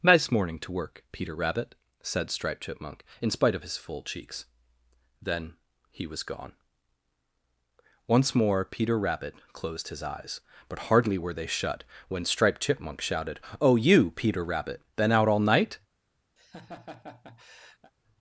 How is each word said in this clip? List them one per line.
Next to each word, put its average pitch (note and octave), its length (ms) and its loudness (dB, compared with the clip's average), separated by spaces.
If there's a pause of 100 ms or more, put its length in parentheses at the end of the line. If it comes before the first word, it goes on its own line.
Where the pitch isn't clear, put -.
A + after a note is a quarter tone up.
"Nice F3 280 6
morning F2+ 280 0
to - 120 -12
work, F2 400 -8
Peter E2 240 -8
Rabbit," E2 400 -4 (260)
said - 300 -4
Striped - 320 -6
Chipmunk, - 420 -12 (160)
in A2+ 100 -2
spite A2 240 2
of E2+ 100 -6
his F2 140 -12
full D2 280 -12
cheeks. - 420 -12 (760)
Then E2 360 -6 (340)
he - 160 -8
was D#2 160 -10
gone. - 300 -12 (1500)
Once B2 280 2
more G2+ 300 2
Peter A2+ 340 -2
Rabbit D#2+ 360 -4 (180)
closed - 360 -8
his D2+ 140 -10
eyes, - 380 -10 (280)
but - 180 -10
hardly A2 320 4
were E2+ 160 -4
they D#2+ 140 -8
shut - 340 -4 (240)
when F2+ 180 -6
Striped - 380 2
Chipmunk D#2+ 380 -4
shouted: D#2+ 400 -4 (200)
"Oh, C3+ 140 8
you A#2+ 380 6
Peter G2 320 -2
Rabbit, D#2 380 -6 (120)
been G#2+ 180 2
out A2 160 6
all G#2+ 120 4
night?" A2+ 380 2 (2500)